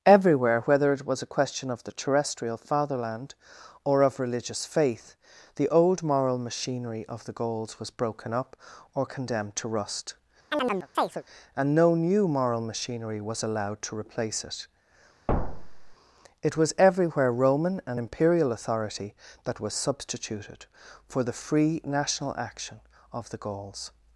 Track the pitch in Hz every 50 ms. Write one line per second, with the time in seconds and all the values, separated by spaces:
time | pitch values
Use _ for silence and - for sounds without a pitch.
0 | _ 190 202 202 190 185 156 131 123 117 117 117 113 - 143 139 143 143 139 135
1 | 139 135 131 127 131 _ - - 143 - - - 135 131 123 110 - 107 - -
2 | - 147 135 143 143 - - - 123 117 117 113 _ - 151 147 147 143 139 123
3 | 117 113 113 113 135 - - _ _ - - - - - - - _ 143 139 139
4 | 139 135 - - 131 123 120 120 - - 110 - - - - 165 151 131 113 -
5 | - - - _ _ - - - - - _ - 143 - 151 165 170 180 190 175
6 | 165 151 139 135 131 131 127 123 120 120 - - - 131 127 123 123 117 110 110
7 | - - 123 113 - - 110 - 120 117 113 110 110 - - - 110 - _ -
8 | 123 113 104 - - 113 117 127 131 _ - _ - - - - - _ _ 139
9 | 131 - - 135 131 117 123 107 104 104 - - - 113 110 107 101 - - -
10 | - - - _ _ _ _ _ _ _ - - 254 247 202 185 151 - _ -
11 | 262 170 - 170 - - - - - _ _ 135 139 143 147 160 170 170 170 165
12 | 165 170 196 214 208 170 147 135 127 123 117 117 117 113 107 - - - 123 117
13 | 113 110 110 107 104 107 113 - - 110 110 110 101 101 107 - - - 113 107
14 | 104 - - - 113 110 - - - - - - - _ _ _ _ _ _ _
15 | _ _ _ _ _ - - - - - - - - - - - - - - -
16 | _ _ _ _ _ - _ _ - 151 - 156 160 147 - - 185 190 185 190
17 | 180 165 - 151 135 127 120 120 131 135 135 147 160 180 190 185 - - 123 123
18 | 120 113 - - 160 165 175 170 156 127 113 - - - 113 113 110 101 - -
19 | 101 104 _ _ - - - _ _ - 120 - 107 104 - - - - 135 -
20 | - - 117 117 - - 113 101 - - - _ - _ _ - - - - -
21 | _ _ - 135 123 120 110 - - - 156 151 151 156 165 - - 139 143 143
22 | 143 - - - 151 135 - - 120 110 - - - - 110 113 _ _ _ -
23 | _ _ - 120 110 - - 107 - 110 101 98 101 101 98 - - - _ _
24 | _ _ _